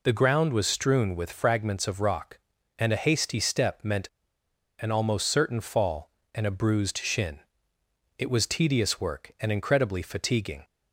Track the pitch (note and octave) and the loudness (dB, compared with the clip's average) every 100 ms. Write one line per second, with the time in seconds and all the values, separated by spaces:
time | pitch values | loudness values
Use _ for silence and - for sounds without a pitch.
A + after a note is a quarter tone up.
0 | - A2 C3 D3 D#3+ A2+ F#2+ - C#3 C3+ | 0 4 4 4 2 2 0 0 2 2
1 | G2+ F2 F2 - A#2+ A#2 G#2+ G2 - F#2+ | 2 -2 -6 0 2 2 -2 -4 -4 -2
2 | G#2 E2 - - _ _ _ - A2+ G#2+ | -2 -2 -8 -20 _ _ _ -2 0 2
3 | D#3 D#3 - A2 - - A2+ - G#2+ G2+ | 2 0 -2 -2 -2 0 0 -2 -4 -4
4 | - _ _ _ _ _ _ - A2 A2 | -4 _ _ _ _ _ _ -8 -2 0
5 | A2 G2+ - D3 D3+ A#2 - A#2 F#2+ D2+ | 0 0 2 0 0 -2 -2 0 0 -4
6 | - _ _ - G#2+ F#2+ A2 G#2+ G2 - | -12 _ _ -4 -4 0 0 2 0 -4
7 | - - F2+ D2 _ _ _ _ _ _ | -4 -2 -4 -6 _ _ _ _ _ _
8 | _ - B2+ A#2+ - - D#3+ C3 G2+ - | _ -8 -2 0 0 0 2 2 0 -2
9 | F#2 C#2 - _ A2 G#2 - C#3 A#2 F#2 | -4 -6 -14 _ -2 -2 2 2 2 -2
10 | - F#2+ - A#2+ G2+ C#2 - _ _ | -6 -6 0 -2 -2 -12 -16 _ _